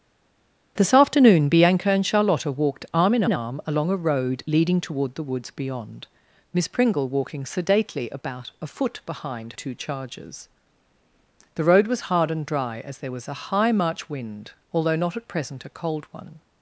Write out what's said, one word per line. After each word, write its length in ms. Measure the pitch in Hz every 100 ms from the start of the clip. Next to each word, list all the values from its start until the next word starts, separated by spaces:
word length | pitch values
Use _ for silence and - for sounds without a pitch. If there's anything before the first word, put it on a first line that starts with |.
| _ _ _ _ _ _ _ -
This 160 | 190
afternoon 560 | 262 285 294 247 175 143
Bianca 400 | 170 170 185 202
and 160 | 196
Charlotta 460 | 190 208 208 156 151
walked 340 | 135 147 - -
arm 220 | 165 185
in 100 | 240
in 100 | 208
arm 260 | 156 117 135 -
along 220 | 151 160
a 80 | 190
road 480 | 160 139 127 131 -
leading 340 | 156 165 180
toward 320 | - 139 135
the 80 | 135
woods 300 | 147 127 -
beyond, 560 | - 135 127 110 113 - _ _ _ _
Miss 120 | 175 165
Pringle 400 | - 247 156 131
walking 380 | 139 135 143
sedately 640 | 135 - 170 208 220 139 120
about 380 | 139 139 127 120 _
a 40 | -
foot 340 | - - -
behind 480 | - 147 147 117 113
two 220 | - 135
charges. 760 | 120 - 139 131 - 80 - - _ _ _ _ _ _ _ _ _ _
The 100 | -
road 240 | 160 185 214
was 240 | 240 -
hard 180 | 175 156
and 140 | 160
dry 380 | 147 147 123 113
as 140 | - 135
there 140 | 135
was 180 | 127 127
a 180 | 143 -
high 240 | 196 226
March 380 | 214 170 160 -
wind, 420 | 143 113 104 - - _
although 240 | 165 160 160
not 180 | 175 226
at 120 | -
present 360 | 175 139 135
a 60 | -
cold 360 | - 165 156 -
one. 280 | - - 160 _ _